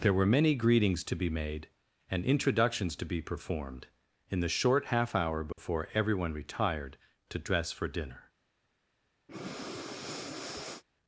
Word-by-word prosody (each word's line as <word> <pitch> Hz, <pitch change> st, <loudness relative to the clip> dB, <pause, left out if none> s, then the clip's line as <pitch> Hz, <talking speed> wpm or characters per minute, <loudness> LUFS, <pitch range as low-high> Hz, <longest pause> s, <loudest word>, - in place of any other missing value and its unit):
There 105 Hz, -3 st, +5 dB
were 95 Hz, 0 st, +5 dB
many 145 Hz, +9 st, +6 dB
greetings 115 Hz, -7 st, +4 dB
to -, -, -2 dB
be 90 Hz, -2 st, -1 dB
made, 75 Hz, -1 st, -4 dB, 0.4 s
and 90 Hz, -1 st, -1 dB
introductions 120 Hz, -, +3 dB
to -, -, -6 dB
be 85 Hz, -3 st, -3 dB
performed, 65 Hz, -5 st, -6 dB, 0.5 s
in 95 Hz, -, 0 dB
the 85 Hz, -1 st, +1 dB
short 130 Hz, +10 st, +4 dB
half 120 Hz, -1 st, +1 dB
hour 80 Hz, -2 st, +1 dB
before 80 Hz, +1 st, -4 dB
everyone 100 Hz, -6 st, +1 dB
retired 75 Hz, -, -3 dB, 0.3 s
to -, -, -4 dB
dress -, -, 0 dB
for -, -, -3 dB
dinner. 65 Hz, -1 st, -7 dB
90 Hz, 130 wpm, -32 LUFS, 80-115 Hz, 0.5 s, many